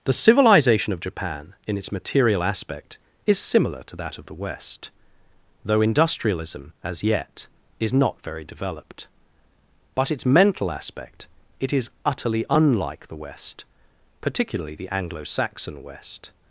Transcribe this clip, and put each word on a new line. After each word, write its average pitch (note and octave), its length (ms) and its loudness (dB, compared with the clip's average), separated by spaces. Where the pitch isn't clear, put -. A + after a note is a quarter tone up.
The C3+ 80 2
civilization G3 800 6
of F2 60 -4
Japan, E2+ 540 -8
in G2+ 100 -2
its - 140 -6
material G#2 520 2
aspect, F2 540 -4
is G3+ 100 4
similar F2 460 0
to - 140 -14
that E2 200 -8
of D2+ 80 -16
the - 80 -14
West, - 560 -8
though A2 180 2
industrialism, G2+ 920 0
as F2 200 -4
yet, G#2 440 -2
is A2+ 140 -2
not C3 300 0
very D#2+ 200 -8
developed. D#2+ 640 -10
But C3+ 160 0
its C#3 160 -2
mental C#3 460 4
aspect - 560 -12
it C3+ 120 -4
is C3 200 -2
utterly A2+ 460 -2
unlike A#2 600 2
the D#2+ 60 -10
West, - 500 -12
particularly G2+ 520 -4
the F2+ 160 -10
Anglo E2+ 340 -4
Saxon D#2 600 -4
West. - 480 -14